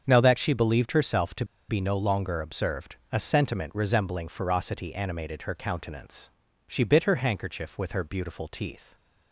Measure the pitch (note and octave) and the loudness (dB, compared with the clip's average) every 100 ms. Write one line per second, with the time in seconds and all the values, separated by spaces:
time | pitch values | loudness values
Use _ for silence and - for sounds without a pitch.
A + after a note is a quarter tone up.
0 | - B2 B2+ B2 - A#2 A2+ A#2 A#2 D#3 | 6 8 8 4 0 2 4 4 4 2
1 | - G2+ F2 - - _ - G#2+ F#2+ G2+ | 2 0 -2 -4 -8 _ -4 -2 0 0
2 | G2+ G2 F2+ E2 D#2+ - F#2 D2 - - | 0 0 0 -4 -4 -2 -2 -4 -10 -20
3 | _ A2 - D3 C#3 G#2 D#2 G#2 G#2 A2 | _ 2 4 4 2 -2 -4 -2 2 2
4 | F#2 F2+ E2 - F2+ F2+ - G#2 F2 G2+ | 0 -4 -6 -4 0 2 0 -2 -6 -6
5 | G2 E2+ D#2+ - - F2+ - F2 - C#2+ | -4 -4 -6 -8 -8 -6 -4 -6 -6 -12
6 | - - - _ _ _ _ - A2 D#3 | -8 -10 -10 _ _ _ _ -2 4 4
7 | G3+ D3+ B2+ G2+ F#2 - D#2 - F#2 G2 | 4 0 0 -2 -6 -8 -10 -6 -4 -4
8 | D#2+ F#2+ E2+ - D#2+ - F#2 A#1 - _ | -4 -6 -6 -8 -10 -6 -8 -10 -20 _
9 | _ _ _ | _ _ _